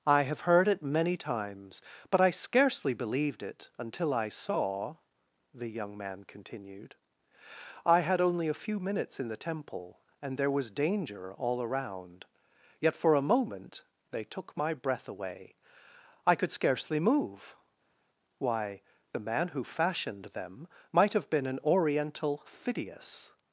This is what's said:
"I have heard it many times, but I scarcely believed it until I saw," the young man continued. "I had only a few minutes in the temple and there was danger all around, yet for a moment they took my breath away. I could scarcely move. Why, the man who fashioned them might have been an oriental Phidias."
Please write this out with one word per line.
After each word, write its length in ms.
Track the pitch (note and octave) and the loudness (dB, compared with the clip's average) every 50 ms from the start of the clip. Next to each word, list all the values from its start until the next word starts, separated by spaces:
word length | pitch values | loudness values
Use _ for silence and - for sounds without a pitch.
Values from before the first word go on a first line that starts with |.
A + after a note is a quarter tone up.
| _ | _
"I 180 | D3 C#3+ C#3+ C#3+ | 6 4 4 4
have 180 | C3 D3+ - | 2 -4 -2
heard 260 | - F3 F3 F3 F#3 | 4 6 6 8 8
it 140 | G#3 G3+ G3 | 6 2 0
many 340 | D3+ C#3 C#3+ D#3+ E3 F3 F3+ | 0 0 2 2 2 2 0
times, 680 | E3+ - D#3 B2+ A2 G#2 G2+ G2+ G2 G2 F#2+ - - - - - - - - | -2 -4 -4 -2 -2 -2 -4 -8 -12 -14 -16 -18 -18 -18 -20 -20 -20 -4 0
but 100 | - - | 4 4
I 120 | F#3 F#3 | 4 4
scarcely 640 | - - - - - B3 C#4 C4 - - - C#3+ B2 | 4 0 -6 2 4 4 6 6 2 0 0 0 0
believed 480 | G2+ B2+ G#2+ A#2 C#3 D3+ D3 A#2 - G#2+ | 0 -2 -2 0 0 0 -2 -2 -4 -8
it 260 | G2 - - - - _ | -8 -8 -10 -18 -18 _
until 380 | - A#2+ A2+ - - F3 D3+ C3+ | -8 -8 -8 -4 -2 -2 0 0
I 140 | A#2 A2 G#2+ | 0 -2 -2
saw," 680 | - - - - G3+ E3+ A#2 F#2+ G2 G2 G2+ A2 G2 _ _ _ _ _ _ _ _ _ _ _ - | -4 -8 -6 -2 0 0 0 0 -2 -4 -4 -6 -8 _ _ _ _ _ _ _ _ _ _ _ -10
the 160 | B2 A#2+ A#2 | -8 -8 -6
young 260 | G#2+ A2 G#2+ G#2 G#2 | -6 -6 -8 -6 -8
man 300 | G#2 G2+ G2 F#2+ F#2+ G2 | -8 -8 -8 -8 -10 -12
continued. 720 | - - G#2 F#2+ - - G#2 G2 G2 G2 G2 - - - _ _ _ _ _ _ _ _ _ - - - - - - - - - | -16 -16 -16 -14 -12 -12 -12 -12 -12 -14 -14 -16 -18 -20 _ _ _ _ _ _ _ _ _ -20 -20 -20 -18 -18 -18 -20 -4 4
"I 140 | F3 E3+ F3+ | 4 4 6
had 200 | D#3+ D#3 F#3 F3 | 6 2 2 4
only 280 | F3+ F3+ F3 F3 E3 | 4 2 2 2 0
a 160 | D#3 D3+ - - | -2 -2 -2 -4
few 160 | - G#3+ G3+ | -6 -4 -4
minutes 400 | F3+ F#3+ G#3 F#3+ C3 - - - | -4 -2 -2 -2 -4 -4 -6 -6
in 80 | C3 | -6
the 100 | A#2 A2 | -6 -6
temple 640 | - - E3 D#3+ D#3 D3+ - - F2+ F2+ F2+ F#2+ _ _ _ _ _ | -6 -6 -6 -6 -6 -8 -8 -10 -10 -10 -10 -16 _ _ _ _ _
and 180 | - C3+ C3 | -8 -6 -2
there 120 | B2+ C#3 C#3+ | 0 0 0
was 220 | C#3 C#3 C3 A2 | 0 0 -2 -4
danger 600 | G2+ C#3 C#3+ E3 G3+ G#3 F3 B2+ G#2 G2 F#2 F#2+ F#2+ | -2 -2 0 0 0 -2 -2 -4 -6 -8 -10 -10 -8
all 260 | - C3 B2 B2 B2 | -4 -2 -2 -2 -2
around, 640 | A#2+ A2+ B2+ C3+ C3+ A2 F#2+ F#2 F#2 F2+ F2 F#2 - _ _ _ _ _ _ _ _ _ _ _ | -2 -2 -4 -4 -4 -6 -8 -10 -10 -12 -16 -20 -20 _ _ _ _ _ _ _ _ _ _ _
yet 160 | - D#3+ D3+ | 0 0 0
for 180 | - - E3 D#3 | 4 4 6 6
a 140 | C#3+ C#3 | 6 6
moment 560 | D3 G#3+ C4+ A#3+ C#3 G2+ F#2+ F#2+ - - - _ _ _ _ _ _ | 4 4 4 4 0 -6 -10 -12 -14 -16 -16 _ _ _ _ _ _
they 140 | - A#2 A2 | -6 -6 -6
took 340 | _ - G3 - - - | _ -10 -10 -10 -8 -6
my 160 | - D3+ D#3+ D#3+ | -4 -2 -2 -2
breath 340 | C3 - C3+ B2+ A#2 - | -2 0 -2 -2 -2 -4
away. 480 | - G2+ F#2 G2 F#2 F2+ F#2+ F#2+ - _ _ _ _ - - - - - - - - _ _ _ | -12 -8 -6 -6 -8 -8 -10 -16 -20 _ _ _ _ -20 -20 -20 -20 -20 -20 -20 -20 _ _ _
I 100 | E3+ F3 | 4 4
could 160 | - F#3 E3 | 4 2 -2
scarcely 480 | - - - D3+ C3 B2 - - D#3 D3+ | 0 2 2 2 2 2 0 -2 0 2
move. 560 | E3 G#3 C#4 D4+ D#3 G2+ G2 - - - - _ _ _ _ _ _ _ _ _ _ _ _ _ _ _ _ | 4 4 4 4 2 -2 -8 -14 -20 -20 -20 _ _ _ _ _ _ _ _ _ _ _ _ _ _ _ _
Why, 460 | _ C#3 B2 A#2 A2+ G#2+ G2+ G2+ G2 _ _ _ _ _ _ | _ -2 0 0 0 -2 -4 -6 -10 _ _ _ _ _ _
the 60 | - B2 | -8 -6
man 300 | G#2+ A2 A2+ C3 F3 F3 | -4 0 0 0 0 0
who 160 | - C#3 A2+ | -2 -6 -6
fashioned 600 | - - - D#3+ F#3 F3 - - B2+ G2+ G2+ F#2+ | -6 0 0 0 0 0 -2 -6 -6 -8 -8 -14
them 440 | G2+ - G#2+ F#2 F2 F#2 A#2 D#3+ - - - - _ | -10 -8 -8 -8 -8 -12 -14 -16 -18 -20 -20 -18 _
might 220 | - E3 G3 G#3 - | 6 6 6 6 4
have 160 | G3+ D3 _ | -2 0 _
been 160 | E3 D3 C3 | 0 0 0
an 120 | C3 C3 C3 | 0 -4 0
oriental 800 | - D3+ E3+ F#3+ E3+ D3+ C#3+ D3 D3 D3+ - - - D3 C#3+ D3 - | 2 4 4 4 4 2 2 0 -2 -2 -4 -4 -2 -2 -2 -4 -8
Phidias." 880 | - - - - B3 - C3+ A2 F#2 D2+ - - - - - - - _ _ _ _ | -20 -20 -8 -6 -4 -4 -4 -6 -8 -10 -14 -14 -14 -12 -12 -14 -16 _ _ _ _